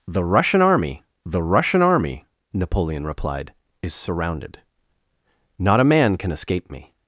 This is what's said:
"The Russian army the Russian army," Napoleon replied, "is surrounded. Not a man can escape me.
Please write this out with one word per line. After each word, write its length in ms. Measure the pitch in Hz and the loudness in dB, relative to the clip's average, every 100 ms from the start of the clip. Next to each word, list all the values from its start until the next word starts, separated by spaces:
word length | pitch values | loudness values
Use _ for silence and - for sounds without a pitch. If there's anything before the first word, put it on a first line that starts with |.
| - | -4
"The 160 | 87 | -2
Russian 380 | 87 104 175 196 | 2 2 4 2
army 440 | 185 165 78 71 _ _ | 4 2 0 -8 _ _
the 160 | - 87 | -4 -2
Russian 400 | 82 98 - 185 | 2 2 2 2
army," 460 | 180 170 78 64 _ _ _ | 2 2 -2 -8 _ _ _
Napoleon 540 | 95 90 98 82 76 76 | -6 -2 -2 -2 -4 -6
replied, 460 | 73 78 69 71 _ _ _ | -6 -6 -6 -10 _ _ _
"is 120 | 87 | -10
surrounded. 680 | - - 85 85 80 52 - _ _ _ _ _ _ _ _ _ - | -8 -6 -4 -4 -4 -10 -18 _ _ _ _ _ _ _ _ _ -2
Not 220 | 95 110 | 2 4
a 40 | |
man 340 | 135 156 120 92 | 4 4 4 0
can 140 | 92 | -4
escape 380 | 78 - 90 _ | -6 -4 -6 _
me. 240 | 65 - _ | -18 -18 _